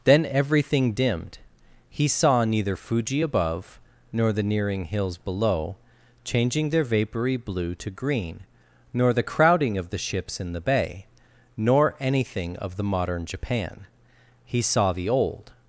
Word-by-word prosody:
Then 145 +4 +7
everything 140 -2 +2
dimmed: 110 -8 -1 0.5
he 150 - +1
saw 135 -4 +4
neither 110 -3 0
Fuji 115 - -2
above, 85 - -2 0.3
nor 115 -1 +2
the 105 0 -1
nearing 100 -3 -1
hills 95 -2 -3
below, 95 -2 -2 0.5
changing 125 +6 +1
their 160 -1 +2
vapory 115 +3 0
blue 90 -7 -5
to 95 +5 -8
green, 110 - -4 0.5
nor 125 0 +4
the 120 0 0
crowding 155 - +5
of 90 -2 -5
the - - -5
ships - - -4
in 90 -3 -6
the 85 - -7
bay; 95 -5 0 0.5
nor 130 +7 +4
anything 125 -10 -2
of 95 -1 -9
the 105 - -3
modern 90 -3 -2
Japan; 110 +2 -5 0.6
he 120 -1 -1
saw 100 -3 +3
the 90 0 -4
Old. - - -1
110 Hz, 145 wpm, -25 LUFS, 95-130 Hz, 0.6 s, Then